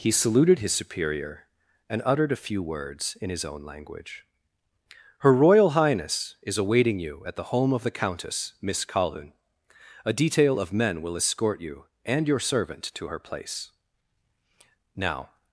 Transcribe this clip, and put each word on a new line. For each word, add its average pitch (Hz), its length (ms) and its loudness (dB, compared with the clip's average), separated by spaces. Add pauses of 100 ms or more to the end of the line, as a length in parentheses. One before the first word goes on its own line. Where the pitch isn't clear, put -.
He 117 80 0
saluted 131 480 4
his 104 140 -4
superior 76 720 -6 (420)
and 110 160 -2
uttered 143 280 2
a - 140 -4
few 101 180 -4
words 73 580 -8
in 101 80 -4
his 87 160 -4
own 73 160 -8
language. - 640 -14 (960)
"Her 139 120 8
royal 160 460 8
highness 127 640 0
is 98 160 -4
awaiting 110 400 4
you 78 280 -8
at 90 100 -8
the - 160 -8
home 131 220 2
of 117 100 -2
the 113 80 -2
countess, - 720 -6
Miss 98 240 -4
Calhoun. 76 480 -4 (720)
A 113 100 0
detail 147 420 4
of 98 140 -6
men 104 300 0
will 85 160 -6
escort 104 420 -2
you 73 280 -12 (180)
and 147 240 -2
your 139 100 0
servant 95 560 -6
to 82 140 -10
her 80 100 -8
place." - 520 -12 (1200)
"Now 80 360 -4 (220)